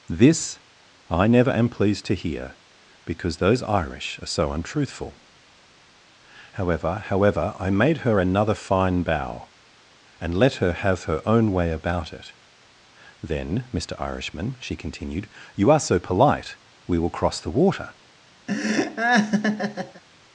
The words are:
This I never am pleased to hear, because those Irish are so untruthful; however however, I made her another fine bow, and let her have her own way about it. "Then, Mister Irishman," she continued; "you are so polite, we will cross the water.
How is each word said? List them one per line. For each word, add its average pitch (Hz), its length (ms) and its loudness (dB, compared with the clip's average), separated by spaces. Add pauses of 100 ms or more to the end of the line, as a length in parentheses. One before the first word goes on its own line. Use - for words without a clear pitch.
This 113 520 4 (500)
I 87 180 4
never 123 240 6
am 117 180 2
pleased 101 360 0
to 107 100 0
hear, 67 420 -8 (480)
because 82 320 -4
those 110 260 2
Irish 76 580 -4
are - 60 -12
so 73 240 0
untruthful; 113 680 -6 (1300)
however 87 540 -2
however, 101 520 2
I 95 120 -2
made 123 280 2
her 110 220 2
another 98 340 2
fine 92 480 0
bow, 69 460 -4 (720)
and 85 140 -4
let 123 220 2
her 90 160 0
have 95 320 -2
her 78 220 -2
own 110 240 4
way 87 220 0
about 85 400 -4
it. - 200 -18 (880)
"Then, 78 520 -4
Mister - 280 -6
Irishman," 71 600 -8
she - 160 -8
continued; 78 520 -8 (280)
"you 101 120 4
are 147 120 6
so 95 180 2
polite, 92 580 2 (300)
we 87 100 0
will 82 140 0
cross - 300 -2
the 95 100 -6
water. 156 420 0 (2500)